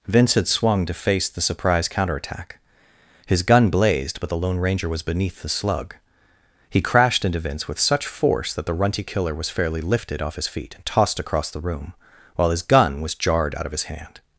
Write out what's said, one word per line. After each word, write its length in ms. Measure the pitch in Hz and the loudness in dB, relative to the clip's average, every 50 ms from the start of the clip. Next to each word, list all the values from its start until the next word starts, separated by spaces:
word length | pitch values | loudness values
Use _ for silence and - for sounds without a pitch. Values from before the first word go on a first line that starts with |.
| _ | _
Vince 260 | - 95 120 123 120 - | 4 4 6 6 6 4
had 140 | 113 87 | 2 2
swung 380 | - - - - 113 107 95 90 | 0 -2 2 2 2 2 2 0
to 80 | 80 85 | -2 -4
face 360 | - - 107 98 95 - - | -2 0 0 0 0 -2 -4
the 120 | - - | -4 -4
surprise 460 | - - 87 - - 92 87 85 82 | -4 -4 -4 0 0 2 2 2 0
counterattack. 680 | - - - 95 85 76 69 - - - - 90 _ - _ _ _ _ _ _ _ _ _ _ _ _ _ _ | -2 -2 -2 0 0 -2 -6 -6 -10 -12 -12 -12 _ -20 _ _ _ _ _ _ _ _ _ _ _ _ _ _
His 160 | - 95 87 90 | 0 0 0 4
gun 260 | - 117 123 117 95 | 6 6 6 6 6
blazed, 500 | 82 92 107 107 85 67 67 - - - | 4 4 4 4 2 0 -2 -6 -6 -8
but 100 | - 80 | -6 -4
the 80 | 85 | -2
Lone 200 | 85 90 92 90 | -2 0 -2 0
Ranger 320 | 90 90 92 95 92 - 82 | 0 0 0 0 -2 -2 -4
was 140 | 82 80 - | -4 -4 -4
beneath 380 | - 85 90 98 90 - - | -2 -2 0 -2 -2 -4 -8
the 80 | - - | -8 -6
slug. 460 | - - - 101 90 80 - - - _ _ _ _ _ _ _ _ _ _ _ _ _ _ _ | -6 -4 -2 -2 -2 -2 -4 -10 -16 _ _ _ _ _ _ _ _ _ _ _ _ _ _ _
He 120 | - 101 | 0 0
crashed 420 | - - - 120 123 123 - - - | 0 4 4 4 6 6 2 0 -2
into 160 | 95 85 85 | -2 -2 -2
Vince 280 | 82 76 69 76 - | -4 -4 -6 -6 -6
with 120 | - - - | -8 -4 -2
such 280 | - - 143 139 - | 0 0 0 0 -2
force 460 | - - - - 139 - - - - | -8 -4 0 2 2 2 2 -2 -6
that 140 | - - 80 | -6 -6 -4
the 80 | 85 82 | -4 -2
runty 300 | 85 98 101 - - 98 | 0 0 0 -2 -4 -8
killer 320 | - - 104 92 82 76 | -4 -4 -2 -2 -2 -2
was 140 | 80 80 - | -4 -6 -6
fairly 320 | - - 87 80 80 80 | -2 -2 -2 0 -2 -2
lifted 400 | 78 87 117 117 - - - - | -2 0 -2 -2 -2 -6 -6 -4
off 140 | 76 76 - | -4 -6 -6
his 120 | - - | -6 -8
feet 280 | - - 80 67 - - | -6 -6 -8 -10 -10 -16
and 100 | - - | -12 -12
tossed 340 | - - 120 104 - - - | 0 2 2 2 2 0 -6
across 300 | 80 - - 78 73 - | -6 -2 -2 -2 -2 -4
the 100 | - 76 | -10 -6
room, 340 | 80 87 82 71 73 - - _ _ _ _ - - - _ | -6 -6 -6 -6 -8 -12 -14 _ _ _ _ -20 -20 -10 _
while 160 | - 87 85 | 0 2 2
his 100 | 85 87 | 2 0
gun 400 | - - 131 135 110 73 69 71 | 2 4 6 6 6 4 0 -4
was 140 | 80 78 - | -6 -6 -6
jarred 400 | _ - 87 82 82 78 73 69 | _ 0 0 2 2 0 -2 -4
out 100 | 73 78 | -6 -8
of 60 | 71 | -6
his 120 | 73 76 - | -6 -8 -8
hand. 360 | - 78 76 76 - _ - _ _ _ | -8 -10 -12 -12 -16 _ -20 _ _ _